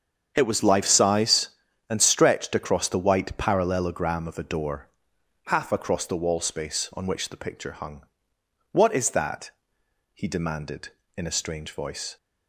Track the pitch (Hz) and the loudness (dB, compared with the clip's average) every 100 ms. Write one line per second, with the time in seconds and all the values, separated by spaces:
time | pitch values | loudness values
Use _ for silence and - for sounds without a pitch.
0 | _ _ _ - 117 110 104 98 - - | _ _ _ 0 2 4 6 6 6 6
1 | 101 104 110 - - _ _ _ _ 95 | 6 6 4 2 0 _ _ _ _ 2
2 | - - 156 107 - 110 - 90 - 98 | 2 6 4 4 -2 -4 0 0 0 0
3 | 95 95 92 - - 98 90 92 90 85 | 4 4 2 -4 0 2 2 0 -2 -2
4 | 82 85 82 82 78 80 76 71 - _ | -4 -2 -6 -8 -6 -4 -4 -8 -12 _
5 | _ _ _ _ - 170 143 104 - 90 | _ _ _ _ -4 -2 0 -4 -2 -4
6 | - 87 85 85 - - 78 - - - | -2 -2 0 -2 -4 -6 -8 -6 -8 -8
7 | 92 - - - - - - 78 78 73 | -6 -6 -6 -10 -12 -10 -12 -10 -12 -12
8 | _ _ _ _ _ _ _ 156 220 135 | _ _ _ _ _ _ _ 2 4 2
9 | 123 - 76 - - _ _ _ _ _ | 0 -2 -2 -8 -14 _ _ _ _ _
10 | _ _ 98 90 82 78 76 67 - _ | _ _ -6 -4 -4 -6 -8 -12 -14 _
11 | _ - 85 - - 78 80 - 71 - | _ -10 -6 -6 -6 -10 -10 -10 -10 -10
12 | - - _ _ | -14 -16 _ _